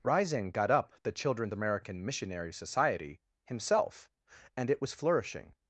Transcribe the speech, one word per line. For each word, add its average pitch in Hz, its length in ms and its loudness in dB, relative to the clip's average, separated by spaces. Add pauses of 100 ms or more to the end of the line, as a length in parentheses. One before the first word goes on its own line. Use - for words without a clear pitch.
Rising 143 480 2
got 104 200 2
up 143 200 4 (120)
the 110 80 -2
Children's 113 440 -2
American 101 540 -2
Missionary 92 480 -6
Society 87 680 -2 (260)
himself, - 640 -2 (460)
and 123 140 -2
it 139 120 2
was 135 120 -4
flourishing. 143 640 0 (140)